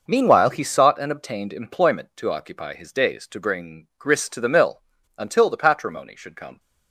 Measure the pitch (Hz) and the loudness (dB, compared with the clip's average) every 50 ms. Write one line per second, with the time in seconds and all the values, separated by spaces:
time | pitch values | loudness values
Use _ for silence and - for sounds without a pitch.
0 | _ - 214 262 262 196 123 90 92 131 - - 135 - - - 131 143 - - | _ -2 -2 2 6 6 6 6 6 2 0 -4 -8 -2 2 4 4 4 4 2
1 | 143 147 147 143 - - 123 101 101 98 - 107 120 - - - 180 160 117 78 | -6 -6 -6 -8 -8 -12 -10 -8 -8 -10 -10 -12 -14 -12 -2 2 2 2 2 0
2 | - _ _ - - 104 80 76 _ - - - 80 73 71 - 87 82 _ 135 | -8 _ _ -6 -6 -4 -4 -6 _ -14 -16 -14 -12 -14 -12 -14 -18 -8 _ -2
3 | 131 98 64 - - _ - 107 90 107 95 90 85 82 80 80 78 _ _ _ | 0 0 -2 -6 -18 _ -14 -6 -4 -4 -4 -4 -8 -16 -18 -20 _ _ _ _
4 | - 139 147 - - - - 127 113 120 147 170 - 73 57 _ _ _ _ _ | 0 0 0 0 0 -10 -8 -4 -2 2 4 4 4 2 0 _ _ _ _ _
5 | _ _ _ - 107 107 - 233 226 190 - - - 160 147 - - 101 80 73 | _ _ _ -14 -12 -2 2 2 2 2 2 2 2 2 2 2 -4 -10 -10 -10
6 | 67 53 50 - - 87 80 - - 69 64 _ _ _ _ _ _ _ | -16 -16 -20 -20 -20 -20 _ -16 -16 -16 -18 _ _ _ _ _ _ _